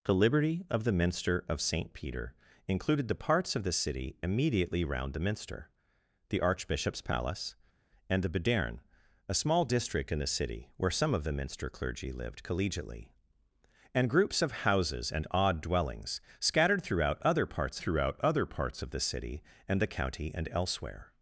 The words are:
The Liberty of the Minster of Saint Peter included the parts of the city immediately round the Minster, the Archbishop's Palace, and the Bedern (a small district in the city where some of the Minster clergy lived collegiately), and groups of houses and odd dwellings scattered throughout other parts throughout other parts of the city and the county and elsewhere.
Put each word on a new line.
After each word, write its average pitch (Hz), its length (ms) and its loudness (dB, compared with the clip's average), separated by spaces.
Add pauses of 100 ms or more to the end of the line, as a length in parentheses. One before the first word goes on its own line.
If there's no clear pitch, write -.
The 98 100 4
Liberty 151 520 4
of 107 160 -2
the 117 80 2
Minster 90 560 2
of 80 140 -2
Saint - 320 -2
Peter 60 400 -8 (340)
included 127 400 0
the 101 160 -4
parts 170 320 0
of 120 60 0
the 92 100 0
city 65 520 -4
immediately 95 600 2
round 69 300 -2
the 73 60 -4
Minster, 98 500 -4 (600)
the - 120 2
Archbishop's - 640 0
Palace, 60 520 -2 (540)
and 95 140 2
the 92 60 0
Bedern 85 500 0 (500)
(a 98 60 -2
small 165 300 2
district 117 480 0
in 78 80 0
the 71 80 -2
city 58 480 -4
where 92 160 2
some 156 200 0
of 82 120 0
the 78 80 -2
Minster 69 360 -4
clergy 65 440 -6
lived 60 320 -8
collegiately), 82 680 -4 (880)
and 127 120 4
groups 165 340 2
of 110 200 -2
houses 90 480 2
and 78 220 -2
odd 92 280 4
dwellings 76 600 -2 (180)
scattered 180 460 2
throughout 76 380 2
other 156 240 2
parts - 340 -4
throughout 71 400 0
other 139 260 2
parts - 360 -4
of 69 100 -8
the 69 80 -4
city 62 420 -4 (240)
and 98 160 0
the 107 60 2
county 76 480 -4
and 82 160 -2
elsewhere. - 600 -4 (100)